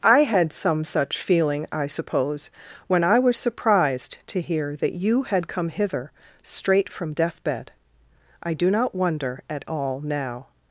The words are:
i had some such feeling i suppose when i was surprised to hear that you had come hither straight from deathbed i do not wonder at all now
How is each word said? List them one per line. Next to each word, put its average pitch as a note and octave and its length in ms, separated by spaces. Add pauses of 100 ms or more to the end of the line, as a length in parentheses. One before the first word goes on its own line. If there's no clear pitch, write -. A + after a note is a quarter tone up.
i B3 200
had F#3+ 280
some D#3 320
such D3+ 340
feeling D3+ 540
i D3+ 160
suppose D3 640 (380)
when F3 160
i G3 160
was B3+ 180
surprised E3+ 800 (100)
to F#3 140
hear D3 360
that D3+ 160
you A3 300
had F3+ 240
come E3+ 220
hither D#3 420 (320)
straight - 460
from D#3 240
deathbed D3+ 580 (720)
i E3+ 120
do F3 180
not A3+ 240
wonder D#3 540
at D3 180
all C#3 340
now C3+ 460 (220)